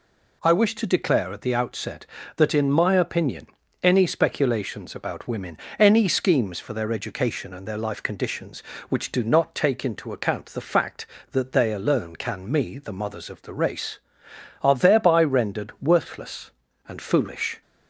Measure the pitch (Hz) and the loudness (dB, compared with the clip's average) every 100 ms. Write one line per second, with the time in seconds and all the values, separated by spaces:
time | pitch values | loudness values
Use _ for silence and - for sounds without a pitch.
0 | _ _ _ _ 165 170 220 - 180 185 | _ _ _ _ 2 4 2 0 -2 -2
1 | - 127 90 104 123 120 123 - - 80 | 2 0 0 -4 -2 -2 -2 -6 -10 -10
2 | - - - - 151 147 143 147 175 190 | -16 -18 -16 0 2 4 4 4 4 4
3 | 175 170 156 82 - _ _ _ 180 190 | 2 0 0 -4 -14 _ _ _ 4 4
4 | 185 - 143 - 131 113 98 107 90 - | 2 2 0 2 0 0 -4 -8 -10 -8
5 | 98 87 - 113 90 80 - - 208 220 | -8 -8 -6 -6 -6 -12 -16 4 6 6
6 | 202 - - 151 101 90 - 110 110 110 | 4 0 2 2 2 -6 -8 -6 -2 -4
7 | 107 - 123 - 95 95 98 107 110 107 | -6 -2 -2 -2 -12 -10 -8 -4 -4 -6
8 | - 101 123 - 101 - - - - 127 | -8 -4 -4 -6 -12 -16 -16 -16 -4 -4
9 | - 127 110 156 160 - 147 120 131 104 | -2 -2 2 2 2 -2 -2 -2 -6 -6
10 | 113 104 - 127 - 127 - 185 - - | -10 -4 -4 -4 -6 -10 -2 -2 -2 -10
11 | - - - 135 127 139 117 104 110 135 | -18 -18 -4 -4 0 0 2 0 0 0
12 | 85 82 - 95 95 147 92 117 - 95 | -2 -8 -8 -6 -4 -2 -2 -8 -10 -6
13 | 104 87 - 92 - 98 165 - - - | -6 -8 -14 -14 -12 -4 -4 -4 -10 -12
14 | _ _ - - - _ 139 135 180 214 | _ _ -20 -20 -20 _ 0 6 6 6
15 | 185 165 156 131 107 101 104 - 139 170 | 6 6 4 4 2 -4 -8 -6 2 2
16 | - - - - - _ _ _ - 104 | 2 -14 -12 -14 -16 _ _ _ -14 -14
17 | - 165 98 - - - _ _ | 0 0 0 -6 -8 -8 _ _